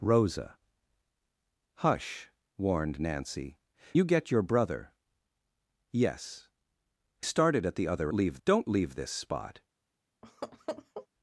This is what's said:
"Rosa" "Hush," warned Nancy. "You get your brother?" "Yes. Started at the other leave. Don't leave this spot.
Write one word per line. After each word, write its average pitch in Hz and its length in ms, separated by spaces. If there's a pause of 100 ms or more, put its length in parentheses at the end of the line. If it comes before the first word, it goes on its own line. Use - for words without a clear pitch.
"Rosa" 107 560 (1160)
"Hush," - 560 (260)
warned 78 420
Nancy. 71 580 (360)
"You 180 120
get 165 260
your 117 120
brother?" 85 520 (960)
"Yes. 107 560 (720)
Started 156 440
at 87 100
the 92 120
other 82 260
leave. 92 340
Don't 202 220
leave 95 280
this 67 160
spot. - 500 (1600)